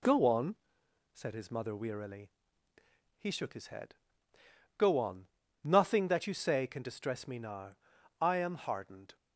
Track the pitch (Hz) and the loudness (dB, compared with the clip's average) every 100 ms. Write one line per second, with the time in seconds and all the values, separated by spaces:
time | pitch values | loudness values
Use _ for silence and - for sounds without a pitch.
0 | 240 277 127 117 147 220 _ _ _ _ | 4 6 6 4 0 -6 _ _ _ _
1 | _ - 117 110 98 113 113 104 113 104 | _ -10 -8 -8 -8 -6 -6 -6 -6 -6
2 | 104 101 101 _ _ _ _ _ _ _ | -10 -12 -16 _ _ _ _ _ _ _
3 | _ _ 208 - 131 110 - - - - | _ _ -6 -6 -8 -10 -12 -12 -12 -18
4 | _ _ _ _ - _ _ - 202 147 | _ _ _ _ -20 _ _ 4 4 6
5 | 107 92 92 _ _ _ 147 190 185 220 | 0 -4 -18 _ _ _ 4 6 6 2
6 | 185 170 - 180 - 139 131 139 120 - | 2 0 -2 -4 0 0 0 -6 -10 -6
7 | 143 127 - 123 113 101 98 98 _ _ | -6 -6 -8 -8 -8 -8 -12 -18 _ _
8 | _ _ 170 180 175 165 - 101 98 95 | _ _ 2 2 -2 -4 -4 -4 -6 -16
9 | 98 - _ | -18 -20 _